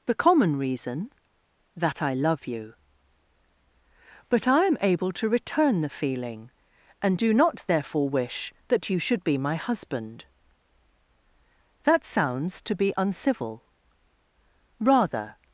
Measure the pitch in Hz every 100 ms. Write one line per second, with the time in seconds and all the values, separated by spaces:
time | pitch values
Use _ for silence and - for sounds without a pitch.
0 | - 233 330 349 185 139 135 127 - 131
1 | 226 _ _ _ _ _ _ - 160 -
2 | 147 131 156 160 - 113 110 - _ _
3 | _ _ _ _ _ _ _ _ _ _
4 | - - _ 240 254 277 381 285 196 175
5 | 185 - 220 233 - - 294 190 151 -
6 | 143 127 123 110 117 _ _ _ _ _
7 | 196 185 226 220 330 - - 165 - 151
8 | 139 135 123 - - _ _ 240 - 185
9 | - 220 - 139 139 160 - 233 - 127
10 | 110 117 - _ _ _ _ _ _ _
11 | _ _ _ _ _ _ _ _ - 320
12 | - - 143 123 170 - - 196 196 -
13 | 190 185 - 247 113 110 _ _ _ _
14 | _ _ _ _ _ _ _ _ 220 262
15 | 185 117 104 - _